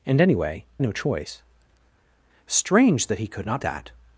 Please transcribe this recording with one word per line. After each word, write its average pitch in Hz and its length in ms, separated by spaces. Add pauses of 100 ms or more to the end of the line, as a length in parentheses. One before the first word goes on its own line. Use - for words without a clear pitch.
And 135 140
anyway 90 460 (160)
no 113 100
choice. - 500 (1040)
Strange 196 600
that 104 120
he 113 80
could 92 200
not 117 180
that! 73 320 (280)